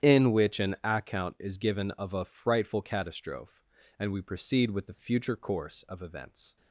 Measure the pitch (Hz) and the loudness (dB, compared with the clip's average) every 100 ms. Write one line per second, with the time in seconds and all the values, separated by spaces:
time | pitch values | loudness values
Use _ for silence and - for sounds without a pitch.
0 | 147 139 127 110 104 - 98 98 110 110 | 8 8 8 6 4 2 -2 0 0 -2
1 | - 98 90 - 101 95 110 101 98 - | -2 -4 -4 -6 -10 -2 -2 0 -4 -4
2 | 98 95 90 _ 120 117 104 107 - 101 | -6 -6 -6 _ 0 2 2 -4 -2 -6
3 | 85 - - 65 - _ _ _ _ _ | -6 -10 -10 -10 -12 _ _ _ _ _
4 | 104 98 95 92 - 131 120 98 - - | -4 -4 -6 -8 -2 2 2 -2 -6 -16
5 | - 120 127 113 - 95 73 - - 92 | -2 -2 0 -6 -4 -4 -4 -12 -12 -14
6 | 90 76 64 - - _ _ | -12 -14 -16 -18 -20 _ _